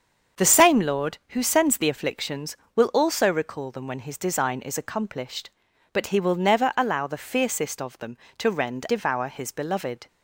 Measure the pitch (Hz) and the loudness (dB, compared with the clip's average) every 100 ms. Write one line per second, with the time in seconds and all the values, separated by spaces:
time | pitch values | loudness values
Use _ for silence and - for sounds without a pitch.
0 | _ _ _ - 185 - 339 262 156 139 | _ _ _ 0 4 8 8 8 4 0
1 | 147 - _ 247 247 311 320 - 151 143 | -2 -6 _ -4 2 4 4 2 0 0
2 | 139 - - 143 151 - _ - 240 254 | -4 -4 -8 -6 -8 -12 _ 2 4 4
3 | 320 - 202 160 156 - 135 131 131 131 | 2 2 2 2 -4 -8 -10 -8 -8 -8
4 | 147 139 185 170 131 127 - 156 - 214 | -10 -6 -4 0 -2 -2 -6 -8 -6 -6
5 | 214 - 127 - - _ _ _ _ 202 | -6 -8 -8 -10 -14 _ _ _ _ -4
6 | 208 202 180 175 190 220 254 - 247 147 | 0 0 2 2 4 4 2 0 0 -2
7 | 139 147 - 254 247 - 151 - 131 - | -4 -8 -4 -2 -2 -2 -6 -6 -10 -8
8 | 117 120 - - 233 170 123 127 - 233 | -14 -14 -20 -2 -2 0 -2 -4 -4 -2
9 | 151 127 131 - 127 - 151 190 131 120 | 0 -2 -4 -6 -10 -6 -4 -4 -4 -10
10 | - _ | -16 _